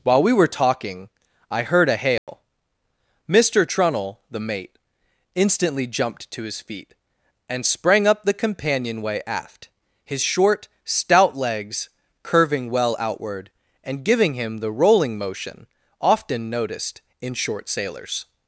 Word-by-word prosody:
While 130 +2 +5
we 235 - +5
were 185 -8 +6
talking 120 -10 -2 0.4
I 115 - -1
heard 175 +5 +4
a - - +3
hail. - - -2 0.9
Mister 230 +1 +5
Trunnell, 130 - -1
the 110 - -7
mate, 105 -4 -7 0.6
instantly 180 -8 +1
jumped 115 -1 -4
to 115 - -8
his 110 -1 -7
feet 105 -4 -14 0.5
and 125 -1 -4
sprang 200 +4 +4
up 210 0 +4
the 200 0 +2
companionway 130 - -3
aft, - - -8 0.4
his 140 -2 -5
short, 195 +8 +2 0.2
stout 180 -3 +5
legs 115 -5 -4 0.3
curving 150 -7 +2
well 120 -1 +1
outward, 100 -3 -6 0.3
and 135 +1 -8
giving 220 - +3
him 110 -3 -6
the 110 0 -4
rolling 140 - +4
motion 100 -2 -8 0.3
often 115 -1 +1
noticed 120 -2 -5 0.2
in 125 0 -7
short 120 - -4
sailors. - - -5
125 Hz, 135 wpm, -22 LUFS, 110-175 Hz, 0.9 s, were